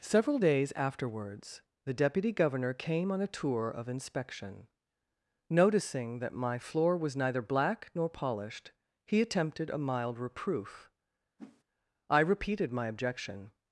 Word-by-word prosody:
Several 270 +7 +4
days 145 - +4
afterwards 110 -7 -5 0.2
the 135 - -4
Deputy 170 - +2
Governor 135 - +2
came 165 +7 -1
on 190 0 -1
a 200 - +1
tour 125 - -2
of 120 +2 -8
inspection. 125 -5 -8 0.8
Noticing 165 - +3
that 125 0 -4
my 120 0 -1
floor 160 +7 +2
was 155 -5 -3
neither 130 -1 +1
black 140 - 0
nor 165 -1 0
polished, 120 -8 -6 0.4
he 215 +1 +4
attempted 160 -8 0
a 140 - -3
mild 125 -4 -2
reproof. 125 0 -5 1.2
I 150 +1 +7
repeated 200 - +1
my 120 -1 -2
objection. 110 -3 -5
135 Hz, 130 wpm, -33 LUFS, 120-170 Hz, 1.2 s, I